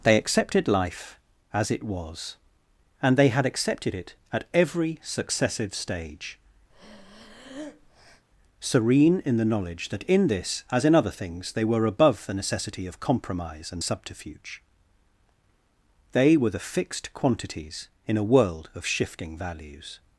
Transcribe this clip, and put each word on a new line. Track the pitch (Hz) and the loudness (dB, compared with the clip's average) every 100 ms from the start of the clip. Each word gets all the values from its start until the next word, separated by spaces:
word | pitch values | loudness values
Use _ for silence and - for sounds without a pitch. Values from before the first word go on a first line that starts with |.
They | 113 110 | 6 4
accepted | - - 220 196 170 | 4 0 2 0 2
life | 98 90 - - - _ _ _ | 0 0 -6 -18 -20 _ _ _
as | 104 110 | -4 -2
it | 120 | -2
was, | 110 92 80 85 - - _ _ _ _ _ _ | -4 -8 -8 -12 -14 -14 _ _ _ _ _ _
and | 135 127 | 2 6
they | 139 | 6
had | 120 | 4
accepted | 123 - - - 117 | 0 -2 -4 -2 -4
it | 92 - - _ | -6 -12 -20 _
at | 113 - | -8 0
every | 170 175 170 160 160 | 2 2 0 -4 -4
successive | - - - - 131 - 101 | -8 -8 -4 -2 -2 -2 -6
stage, | - - 90 80 76 - - _ _ _ _ 214 214 196 214 220 - 262 262 302 - _ _ - _ _ _ _ _ | -6 -6 -6 -8 -12 -14 -16 _ _ _ _ -20 -20 -20 -20 -20 -20 -16 -14 -14 -16 _ _ -20 _ _ _ _ _
serene | - 131 113 135 156 185 147 | 0 2 4 6 6 4 2
in | 113 | 2
the | |
knowledge | 110 110 87 85 - | 2 0 -2 -8 -8
that | 101 | -8
in | - 190 180 | 2 2 4
this | 95 - - - | 0 -4 -10 -2
as | 123 147 | 0 4
in | |
other | 165 104 | 4 2
things | - 92 85 - | -6 -10 -8 -8
they | - 110 | -2 0
were | 113 110 | 2 0
above | 98 107 104 - | 4 2 2 -6
the | |
necessity | 98 - 107 - - 92 | -6 -4 -6 -6 -8 -10
of | - | -6
compromise | - 120 - 90 82 80 82 | 0 0 -2 -6 -6 -12 -12
and | 87 | -8
subterfuge. | - - - - - - - - _ _ _ _ _ _ _ _ _ _ _ _ _ _ _ | -6 -6 -8 -16 -16 -16 -16 -18 _ _ _ _ _ _ _ _ _ _ _ _ _ _ _
They | 123 139 160 | 4 6 6
were | 113 | 4
the | 95 | -2
fixed | - - 180 - - | -4 -4 -4 -8 -12
quantities | - 135 110 - - 78 - - _ - | 0 0 2 -4 -12 -12 -14 -16 _ -2
in | 107 | -2
a | |
world | 104 131 101 80 80 | 6 6 4 -2 -12
of | - - | -10 -6
shifting | - 101 - 82 80 | -2 -4 -6 -12 -8
values. | 90 80 76 71 - - _ | -10 -10 -16 -18 -18 -20 _